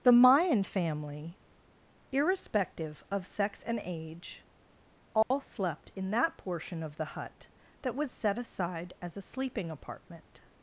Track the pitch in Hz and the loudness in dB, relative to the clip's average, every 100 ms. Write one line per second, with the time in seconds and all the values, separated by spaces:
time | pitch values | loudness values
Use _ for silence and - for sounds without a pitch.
0 | 254 240 254 277 359 226 196 196 170 151 | 8 10 10 8 6 2 2 0 -2 -2
1 | 147 147 160 - _ _ _ _ _ _ | -6 -8 -10 -14 _ _ _ _ _ _
2 | _ 262 302 381 - 208 180 - 156 151 | _ 0 2 0 0 0 0 -4 -8 -8
3 | - 196 180 - 208 - - 233 - 165 | -6 -6 -4 -2 -2 -2 -4 -4 -4 -6
4 | 190 170 - - - _ _ _ _ _ | -8 -10 -12 -16 -20 _ _ _ _ _
5 | _ 214 220 269 - - 185 147 - - | _ 0 2 0 -2 -2 -2 -2 -10 -6
6 | 190 214 311 - 196 170 - 165 156 147 | -2 0 0 -2 -6 -6 -4 -6 -6 -6
7 | 147 - 123 - - _ - _ 254 233 | -6 -6 -10 -12 -20 _ -20 _ -6 -2
8 | 294 - 214 196 240 - 180 175 175 - | -4 0 -2 -2 -6 -4 -4 -4 -8 -8
9 | 180 202 - - 262 220 170 156 - 113 | -10 -8 -8 -4 -4 -4 -6 -8 -10 -12
10 | - 165 - - - _ | -12 -16 -16 -20 -20 _